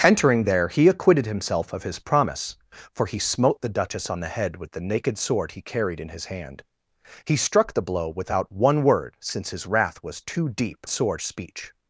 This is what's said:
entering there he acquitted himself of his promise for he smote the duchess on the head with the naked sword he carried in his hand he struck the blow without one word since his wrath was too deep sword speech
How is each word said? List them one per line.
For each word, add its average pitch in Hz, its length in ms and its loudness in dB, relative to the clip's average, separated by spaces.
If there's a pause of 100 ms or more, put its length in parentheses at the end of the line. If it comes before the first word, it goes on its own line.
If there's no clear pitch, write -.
entering 139 420 4
there 90 220 2
he 147 200 4
acquitted 180 400 4
himself 98 460 -2
of 90 100 -8
his 90 160 -8
promise - 580 -2 (340)
for - 140 0
he 104 140 -6
smote - 420 0
the 120 80 -4
duchess 98 400 -4
on 87 100 -4
the 85 80 -6
head 90 300 -4
with 90 140 -12
the - 100 -8
naked 104 380 -2
sword 101 320 -2
he 95 100 -14
carried 95 380 -4
in 80 100 -10
his 80 160 -10
hand 76 380 -12 (640)
he 156 100 0
struck - 380 2
the 107 100 2
blow 85 260 -2
without 92 420 -2
one 139 320 4
word 95 360 4
since - 320 -8
his 90 160 -10
wrath 98 340 2
was 78 200 -10
too 165 280 -4
deep - 400 -6
sword 98 320 -2
speech - 540 -12 (180)